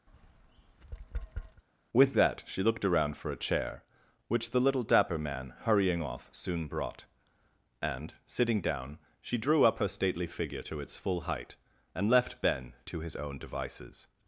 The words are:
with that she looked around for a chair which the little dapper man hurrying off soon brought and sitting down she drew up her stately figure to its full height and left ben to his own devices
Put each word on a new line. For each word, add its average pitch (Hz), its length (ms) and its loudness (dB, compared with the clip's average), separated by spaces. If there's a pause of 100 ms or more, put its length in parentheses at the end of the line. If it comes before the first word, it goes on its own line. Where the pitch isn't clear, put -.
(1900)
with 131 220 6
that 90 320 4
she - 160 -4
looked 110 220 2
around 78 340 2
for 78 120 -4
a 69 60 -2
chair 62 460 -2 (460)
which - 240 -2
the 127 80 2
little 127 240 2
dapper 104 340 4
man 67 420 -4
hurrying 95 420 2
off 60 300 -8
soon 85 340 -4
brought 71 380 -6 (800)
and 71 320 -4 (120)
sitting 113 360 0
down 71 360 -4 (220)
she - 180 -4
drew 139 260 4
up 113 160 4
her 107 100 0
stately 90 400 -2
figure 71 360 -6
to 76 180 -6
its - 140 -8
full 90 260 -2
height 78 340 -6 (400)
and 98 140 0
left 123 320 2
ben 69 320 0 (120)
to 85 140 -6
his 80 160 -6
own 69 240 -6
devices 65 680 -8 (200)